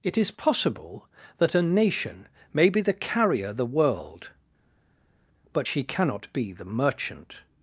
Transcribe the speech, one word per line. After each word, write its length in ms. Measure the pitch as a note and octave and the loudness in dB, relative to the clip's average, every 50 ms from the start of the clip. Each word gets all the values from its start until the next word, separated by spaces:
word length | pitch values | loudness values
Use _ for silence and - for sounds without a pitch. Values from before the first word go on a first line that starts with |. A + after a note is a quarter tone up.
| - | -4
It 140 | F3 - | 0 0
is 140 | A3+ G#3+ - | 0 0 0
possible 760 | - - - - B3+ - - E3 G#2 - D#2+ E2 F#2 - - _ _ - - - _ | -4 0 2 2 2 2 0 -2 -2 -4 -12 -14 -16 -16 -16 _ _ -20 -20 -20 _
that 160 | _ E3+ D#3+ - | _ 0 2 4
a 80 | F3 | 2
nation 640 | F3 E3 F3 G#3 A3 G3+ - - - - - F2+ - - _ _ - _ - | 2 4 4 4 4 2 0 -2 -6 -8 -10 -14 -20 -20 _ _ -20 _ 2
may 160 | D3 E3 G3+ | 4 4 4
be 120 | F#3 G#3+ | 4 4
the 120 | G3 G3+ F#3+ | 0 0 -2
carrier 600 | - - - - A3+ A3+ G3+ D3+ G#2+ F#2+ G2+ G#2+ | -2 -6 -4 0 2 2 2 2 0 -2 -4 -2
the 140 | A#2+ B2 | -4 -4
world, 640 | A#2+ C3 D#3 D#3 C#3 G#2+ E2 D2 D2+ D#2+ F#2 - - _ _ _ _ _ _ _ _ _ _ _ _ _ _ _ _ _ _ _ _ _ _ _ _ _ | 0 2 2 2 2 2 -2 -8 -14 -16 -18 -20 -20 _ _ _ _ _ _ _ _ _ _ _ _ _ _ _ _ _ _ _ _ _ _ _ _ _
but 140 | D3+ C3+ | -4 -4
she 180 | - - D3 C3+ | -2 -4 -4 -4
cannot 480 | - - - F#3+ D3 G#2 - - - | -4 -2 0 0 0 -2 -6 -12 -8
be 200 | - C#3+ A2+ G2 | -6 -6 -6 -6
the 140 | F#2 - F#2 | -8 -12 -10
merchant. 760 | F#2 G#2 A#2 C#3 C#3+ B2+ - - - E2 C#2+ D2+ _ - - _ _ _ _ | -6 -2 0 0 0 0 -2 -10 -10 -10 -14 -18 _ -20 -20 _ _ _ _